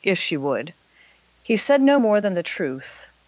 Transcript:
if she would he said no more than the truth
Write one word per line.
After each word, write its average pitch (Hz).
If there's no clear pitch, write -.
if 190
she -
would 139
he 233
said 277
no 269
more 214
than 202
the 170
truth -